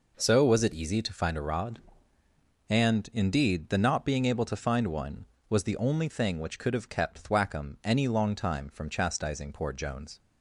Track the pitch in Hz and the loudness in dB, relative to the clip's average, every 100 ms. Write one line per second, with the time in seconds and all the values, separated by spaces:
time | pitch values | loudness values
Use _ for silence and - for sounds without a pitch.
0 | _ - - 117 143 113 113 80 80 107 | _ -4 4 6 6 6 2 -2 -4 -2
1 | 113 - 85 80 73 80 113 117 - _ | -4 -4 -2 -2 -2 -2 -4 -10 -18 _
2 | _ _ _ _ _ _ _ 107 113 110 | _ _ _ _ _ _ _ 2 4 2
3 | - 113 95 131 127 90 78 98 117 143 | 0 0 2 4 2 2 0 2 2 2
4 | - 131 127 117 113 104 123 120 107 76 | 0 0 2 0 -2 -2 0 0 0 -2
5 | 71 73 - _ _ 107 107 95 123 156 | -6 -10 -16 _ _ 0 0 -2 0 0
6 | 160 - 110 82 80 - 107 113 - - | -2 -2 -2 -2 -6 -4 -2 -2 -4 -2
7 | 80 - - 104 98 78 71 65 104 127 | -2 -4 0 0 0 -4 -8 -8 0 0
8 | 135 110 107 101 92 73 69 - 78 - | 2 2 0 0 -2 -4 -6 -10 -8 -2
9 | 87 - 78 69 71 - 76 65 73 67 | -2 -2 -6 -6 -8 -6 -8 -6 -8 -8
10 | 76 - _ _ | -14 -18 _ _